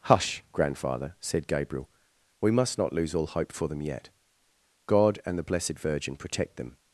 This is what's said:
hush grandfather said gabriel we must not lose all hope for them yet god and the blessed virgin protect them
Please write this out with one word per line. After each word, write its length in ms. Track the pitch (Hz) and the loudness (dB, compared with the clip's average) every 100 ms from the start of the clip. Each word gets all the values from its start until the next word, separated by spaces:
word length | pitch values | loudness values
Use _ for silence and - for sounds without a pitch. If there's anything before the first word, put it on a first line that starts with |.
hush 380 | - 104 - - _ | 6 4 4 -6 _
grandfather 640 | - 73 69 67 64 69 - | 0 0 0 -4 -4 -6 -8
said 260 | - 85 71 | -4 -4 -2
gabriel 440 | 71 71 67 65 _ _ _ _ _ | -2 -2 -6 -10 _ _ _ _ _
we 100 | 107 | 2
must 280 | 117 127 - | 4 2 0
not 160 | 92 | -2
lose 200 | 78 82 | 0 0
all 120 | 82 78 | 0 -2
hope 260 | 82 78 | -2 -4
for 160 | - 80 | -4 -6
them 140 | 73 | -4
yet 260 | 76 64 - _ _ _ _ _ _ _ - | -6 -8 -12 _ _ _ _ _ _ _ 2
god 340 | 104 104 104 - | 6 6 2 -4
and 120 | 90 | -4
the 60 | |
blessed 340 | 78 90 - 76 | -2 -2 -2 -4
virgin 380 | 80 73 - 71 | -2 -2 -4 -10
protect 400 | - - - - | -8 -4 -4 -6
them 220 | 62 64 _ | -12 -14 _